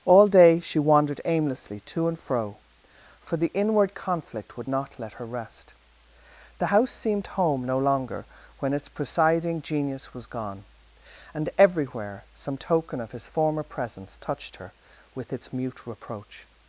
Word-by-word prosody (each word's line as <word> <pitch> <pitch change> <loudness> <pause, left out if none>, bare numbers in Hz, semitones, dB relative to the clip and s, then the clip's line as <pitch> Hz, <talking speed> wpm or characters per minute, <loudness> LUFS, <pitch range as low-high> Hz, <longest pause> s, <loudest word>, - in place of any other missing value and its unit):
All 195 +3 +9
day 175 -4 +9
she 170 -2 -1
wandered 150 -1 +4
aimlessly 145 -10 -1
to 165 +11 -2
and 165 0 -2
fro, 110 -8 -4 0.6
for 170 - -4
the 165 +1 0
inward 205 -1 +2
conflict 160 - -6
would 120 - -8
not 135 +1 -3
let 110 -4 -9
her 120 - -9
rest. 115 -2 -8 0.8
The - - 0
house 215 +5 +4
seemed 205 -3 +1
home 150 -9 0
no 130 +1 0
longer 135 -2 -1 0.3
when 140 0 -1
its 145 - -4
presiding 165 +2 +1
genius 140 -3 -3
was 125 -2 -7
gone, 100 -4 -8 0.7
and 155 0 -3
everywhere 130 - +2
some 135 -1 -4
token 165 +1 -1
of 115 0 -8
his 120 -2 -5
former 155 -1 0
presence 120 -10 -7
touched - - -5
her - - -14 0.4
with - - -9
its - - -6
mute 130 -1 -6
reproach. 110 -2 -12
145 Hz, 155 wpm, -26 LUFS, 120-165 Hz, 0.8 s, All